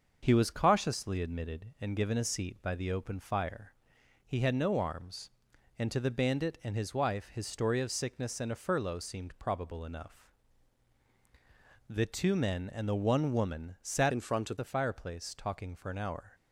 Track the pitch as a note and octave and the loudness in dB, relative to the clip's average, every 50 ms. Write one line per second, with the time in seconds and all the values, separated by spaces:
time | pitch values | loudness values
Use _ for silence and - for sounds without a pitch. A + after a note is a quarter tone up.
0 | _ _ _ _ - C3 A#2+ A#2 A2+ - - - - E3+ G#3 G3+ - D3+ B2+ - | _ _ _ _ 6 6 8 8 6 4 2 4 6 6 6 6 4 -2 -4 -4
1 | - G2 F#2+ F#2 F2 E2 E2+ E2+ E2 D#2+ D#2+ D#2+ G2 A2+ - _ - G#2 G2+ G2+ | -4 -2 -2 -2 0 -2 -2 -4 -4 -4 -6 -8 -10 -14 -10 _ -4 -2 0 0
2 | G#2 G2+ A2+ A#2+ A#2 - - - F#2+ F2+ - - - F#2 F2+ F2 F#2 F#2 F#2 F#2+ | 2 2 2 0 0 -2 -2 -4 -4 -6 -8 -6 -4 -4 -2 -2 0 0 -2 -2
3 | - - G2 F#2 - - G#2+ G2+ F2+ E2 - - G2+ - _ _ _ _ _ _ | -2 -6 -8 -8 -4 -2 0 0 0 -2 -4 -10 -16 -20 _ _ _ _ _ _
4 | _ _ _ _ _ _ - A#2+ B2+ C3 B2 C3 D3+ G3 G#3 C3 F#2+ D#2+ D#2+ E2+ | _ _ _ _ _ _ -2 2 2 2 2 2 2 2 2 0 0 0 -4 -6
5 | E2+ F#2 - - - - _ _ _ _ - _ _ - _ - A#2 A2+ - C3+ | -10 -12 -14 -14 -16 -16 _ _ _ _ -20 _ _ -20 _ -4 -2 0 0 0
6 | A#2+ C3 A#2+ B2+ B2+ B2+ C3+ C#3 D#3+ E3 - - - A#2 G2+ A2+ G#2 F#2+ - C3 | 0 0 0 2 2 2 2 2 0 -2 -4 -6 -6 -2 -2 -2 -2 -2 0 0
7 | C#3+ A#2+ G2+ G2+ - - - A#2 G#2 - - - A#2 A2 A#2 B2+ C3 A#2+ - - | 0 0 0 -2 -6 -6 -8 -6 -6 -6 -2 0 2 2 4 2 0 -2 -2 -4
8 | - B2 - - B2+ A#2+ - - A#2+ A2+ A2+ - - - F#3 D#3 G#2+ F2+ E2+ F2 | -4 -4 -4 -4 -6 -6 -4 -4 -4 -4 -4 -4 0 0 0 2 0 -2 -4 -4
9 | - - - F#2+ F2+ F2+ - - - A2+ G2+ F2 F2 E2 E2+ E2 E2 D#2+ E2 D#2+ | -6 -8 -8 -8 -8 -8 -12 -6 0 0 0 0 -2 -6 -6 -8 -6 -6 -8 -8
10 | D#2 D2+ - - - - _ _ _ _ _ _ _ _ _ _ _ _ _ _ | -10 -12 -16 -20 -20 -20 _ _ _ _ _ _ _ _ _ _ _ _ _ _
11 | _ _ _ _ _ _ - - _ _ - - - - - - _ - A2+ G#2 | _ _ _ _ _ _ -20 -20 _ _ -20 -20 -20 -20 -20 -20 _ -4 2 2
12 | A2+ - - - - F#3 G3 F#3 B2+ G2+ F#2 F2+ F2+ G2 - A2+ G#2+ G#2 G#2 G2+ | 2 2 2 2 2 4 4 4 4 2 2 0 -2 -4 -4 -2 0 2 2 4
13 | G2+ A2 A#2+ C#3 D#3 C#3+ B2 A#2 G#2+ F2+ D#2+ D#2 E2 F2 F2+ _ _ - - - | 4 4 4 4 4 4 4 2 2 2 -2 -6 -8 -10 -12 _ _ -4 2 4
14 | C#3 C#3+ C3+ A#2+ - - A#2 A2 A2 - A2+ - B2 - - C3 C3+ B2 G#2 - | 4 4 4 0 0 0 0 0 0 -2 -4 -6 -6 -4 -2 0 0 0 -2 -4
15 | - F#2 E2+ E2+ - - - - - G#2+ F#2+ - F#2+ F#2 F2+ - - G2 F#2 G2 | -8 -8 -8 -8 -10 -12 -12 -6 -6 -6 -4 -4 -8 -10 -10 -8 -8 -8 -6 -4
16 | G#2 G2 E2+ - - - - _ _ _ | -4 -4 -4 -6 -10 -14 -20 _ _ _